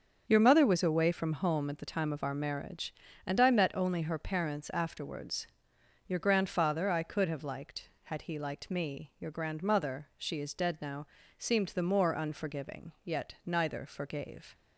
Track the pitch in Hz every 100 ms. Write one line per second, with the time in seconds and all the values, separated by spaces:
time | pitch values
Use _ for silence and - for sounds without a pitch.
0 | _ _ - 214 226 302 262 175 170 160
1 | 165 170 160 147 180 156 143 143 - -
2 | 156 147 143 143 147 143 - 165 - -
3 | - - - 196 254 233 190 - 185 175
4 | 160 160 - 190 160 147 - 170 165 -
5 | 143 135 - - - _ _ _ _ _
6 | - 180 202 190 190 - 156 151 196 170
7 | 165 - 180 151 143 127 147 - - _
8 | - 156 - 151 143 143 - 180 156 139
9 | 151 _ 165 156 160 156 185 214 147 131
10 | - _ - 156 147 - 175 160 147 143
11 | 147 - - _ - 226 190 - 175 196
12 | 175 143 151 151 151 143 135 - 165 _
13 | - 151 - - - 175 160 - 147 -
14 | 143 147 - - - - _